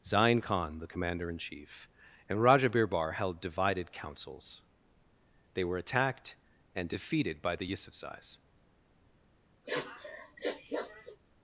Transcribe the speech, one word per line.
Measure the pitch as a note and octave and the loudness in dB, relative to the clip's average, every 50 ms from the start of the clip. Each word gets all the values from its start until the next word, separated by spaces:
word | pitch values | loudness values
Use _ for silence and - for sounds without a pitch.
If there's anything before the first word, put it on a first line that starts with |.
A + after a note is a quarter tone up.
| - | -2
Zain | - G#2+ G2+ A2 A#2 A#2+ A#2 | 4 6 8 8 8 8 6
Khan | - - G#2 F2+ E2+ D#2 D#2 D#2+ | 4 2 0 0 0 -2 -4 -8
the | E2 | -10
Commander | - - F2+ F2+ E2+ F2 E2+ F2 E2+ | -6 -4 -2 -2 0 0 -2 -4 -4
in | E2+ | -4
Chief | D#2+ - - D2+ D2 D2 - - - - - _ - - - - - - | -6 -8 -10 -10 -14 -14 -16 -18 -20 -20 -20 _ -20 -20 -20 -20 -20 -6
and | - F#2+ G#2 | -4 0 6
Raja | A#2 B2 C3+ C#3 C3 A#2+ | 8 8 8 8 6 4
Birbar | G#2+ A#2 A2 F2+ F#2+ E2+ D#2+ D#2+ - | 4 4 4 4 2 0 0 0 0
held | - G#2 F#2 F2 E2 | 0 -2 -2 -2 -4
divided | - F2+ D#2+ F#2+ F#2 G2 F#2+ F2+ F2 - | -8 -6 -2 2 2 2 2 0 -4 -8
councils. | - - - D#2+ C#2+ - - C#2+ C2+ C2 - - - - _ _ _ _ _ _ _ _ _ _ _ _ _ _ _ _ _ _ _ | -10 -12 -12 -10 -8 -8 -10 -10 -10 -12 -12 -12 -12 -14 _ _ _ _ _ _ _ _ _ _ _ _ _ _ _ _ _ _ _
They | F#2+ F#2 | -2 0
were | F2 F2+ | 0 0
attacked | F2+ E2+ - - B2+ C3 C3+ B2 - - - - _ _ _ _ _ _ _ _ | -2 -4 0 2 2 2 2 -2 -6 -12 -14 -14 _ _ _ _ _ _ _ _
and | G2 F2+ E2 | -6 -4 -2
defeated | - G#2 - - E3 D#3 C3+ F#2 D#2 D2+ | -4 -6 -4 -2 0 0 0 0 -4 -2
by | - F2+ E2+ | -2 -2 -2
the | E2 F#2+ F2+ | -2 -2 -4
Yusufzais. | F#2+ - - - - - - C#2 C#2+ - - - - - _ _ _ _ _ _ _ _ _ _ _ _ _ _ _ _ _ _ _ _ _ _ _ _ _ - - - - - - - - - - - - - - - - - - - - - - A#4+ - - A4 A4 - - G#4 _ _ _ _ - | -4 -6 -6 -8 -10 -10 -10 -10 -12 -12 -12 -14 -14 -14 _ _ _ _ _ _ _ _ _ _ _ _ _ _ _ _ _ _ _ _ _ _ _ _ _ -4 -4 -4 -4 -6 -12 -14 -14 -14 -14 -14 -16 -20 -14 -4 -4 -4 -4 -4 -8 -6 -6 -6 -6 -8 -12 -18 -18 -18 -20 _ _ _ _ -20